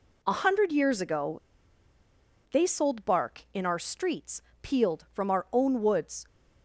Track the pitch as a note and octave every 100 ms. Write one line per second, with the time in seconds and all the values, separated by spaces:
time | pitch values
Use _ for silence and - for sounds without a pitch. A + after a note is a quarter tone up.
0 | _ _ - C#4+ F#4+ G4 G4 D4 C#4 A3
1 | F3+ D#3 D3 D#3+ _ _ _ _ _ _
2 | _ _ _ _ _ C4+ F4 - D4 A3+
3 | - F3+ A#2+ - - G3+ F#3 E3+ - -
4 | F#4 A3 - - _ _ - C4+ G#3 D#3+
5 | - - G3 F#3+ - A#3+ C4+ B3+ G#3+ F#3+
6 | D3+ - - _ _ _